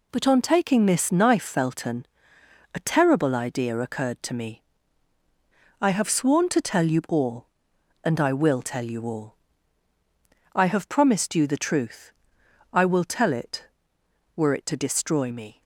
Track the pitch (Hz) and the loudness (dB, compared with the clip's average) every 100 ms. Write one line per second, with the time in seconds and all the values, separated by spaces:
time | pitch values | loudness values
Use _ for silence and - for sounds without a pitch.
0 | _ 247 269 262 - 339 - 247 202 175 | _ -2 2 2 4 0 4 4 4 2
1 | - 175 226 214 - - 127 - 123 120 | 0 2 4 4 0 -2 -2 -4 -8 -8
2 | - _ _ _ _ _ _ - - - | -12 _ _ _ _ _ _ -10 -2 2
3 | 349 254 139 127 120 139 123 117 123 - | 4 4 2 -2 -4 -2 -2 -2 -4 -4
4 | 127 117 - 120 113 110 _ _ _ _ | -6 -6 -8 -8 -8 -12 _ _ _ _
5 | _ _ _ _ _ _ _ _ 202 190 | _ _ _ _ _ _ _ _ 0 0
6 | 208 - 254 302 359 339 - 190 165 160 | -2 0 2 2 2 0 0 0 2 0
7 | - 160 127 117 _ _ _ _ _ _ | 0 0 0 -6 _ _ _ _ _ _
8 | - 160 143 135 156 127 - 131 117 117 | -2 0 0 2 2 0 -4 -8 -8 -8
9 | 117 113 107 _ _ _ _ _ _ _ | -8 -8 -12 _ _ _ _ _ _ _
10 | _ _ _ _ _ - 185 202 - - | _ _ _ _ _ 0 2 0 -2 2
11 | 285 202 - 170 147 143 - 156 117 - | 4 4 0 0 0 -2 -2 -2 -2 -10
12 | - _ _ _ _ _ _ - 185 180 | -20 _ _ _ _ _ _ 0 2 0
13 | 170 - 220 120 - - - _ _ _ | -2 -2 -2 -2 -8 -14 -16 _ _ _
14 | _ _ _ - 151 135 - 139 139 - | _ _ _ -2 0 0 -6 -6 -4 -6
15 | - 156 123 120 107 _ | -2 -4 -4 -8 -14 _